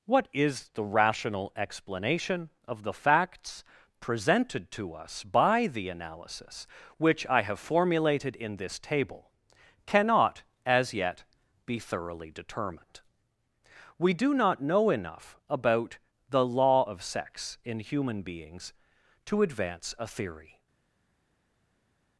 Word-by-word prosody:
What 265 +3 +4
is 140 -4 0
the 110 - -5
rational 105 -1 +2
explanation 160 - -3 0.2
of 120 -3 -8
the 105 - -5
facts 160 +5 +2 0.4
presented 175 - +1
to - - -8
us - - -11
by 230 +2 +4
the 100 -6 -6
analysis 85 -1 -12 0.3
which 160 0 +2
I 125 -2 +5
have 100 -2 -5
formulated 155 - +2
in 110 -3 -7
this 95 -2 -8
table 145 -4 -3 0.5
cannot 210 +2 +4 0.2
as 125 0 +4
yet 90 -4 -3 0.4
be 120 -2 -4
thoroughly 85 -4 -8
determined. - - -10 1.0
We 180 +3 +4
do 270 +10 +2
not 190 - +3
know 205 +8 +4
enough 85 -5 -4
about 115 0 +1 0.3
the 130 -2 +4
law 130 +1 +5
of 105 -6 -5
sex - - -7
in 115 -2 -6
human 120 -1 -3
beings 85 -2 -12 0.5
to 210 0 0
advance 95 - -2
a 115 - -7
theory. 85 -8 -10
120 Hz, 120 wpm, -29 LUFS, 100-160 Hz, 1.0 s, I